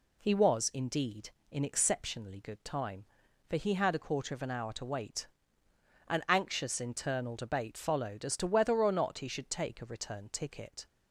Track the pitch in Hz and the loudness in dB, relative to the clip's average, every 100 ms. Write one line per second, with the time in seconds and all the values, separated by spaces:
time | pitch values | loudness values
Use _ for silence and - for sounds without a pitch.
0 | _ _ 208 202 202 113 - 135 127 151 | _ _ 2 6 6 6 0 -2 -2 0
1 | 127 107 - _ _ 147 139 - - - | -2 -4 -16 _ _ -2 0 2 4 2
2 | - - 101 98 - 104 - 147 117 95 | -2 -8 -8 -10 -10 -10 -6 -4 -4 -6
3 | 98 _ _ _ _ 160 202 190 196 160 | -14 _ _ _ _ -2 2 4 2 2
4 | - 147 - 131 131 123 110 - 127 139 | -2 -2 -2 -6 -4 -4 -4 -6 -4 -4
5 | 107 - - _ _ _ _ _ _ _ | -4 -8 -10 _ _ _ _ _ _ _
6 | - 165 - 185 196 - 127 - 120 120 | -2 0 4 4 4 -4 -2 -2 -4 -2
7 | - 131 123 117 120 143 110 - - 147 | -2 0 -2 -6 -2 -2 -2 -4 0 0
8 | 113 104 135 - 180 214 220 226 214 185 | 0 -4 -4 -2 4 6 6 6 4 4
9 | - - 131 - - - 156 - 117 117 | 0 -2 -6 -6 -6 -4 -4 -4 -10 -8
10 | - 104 101 - 151 - 107 - - _ | -8 -8 -8 -6 -6 -8 -14 -14 -18 _
11 | _ | _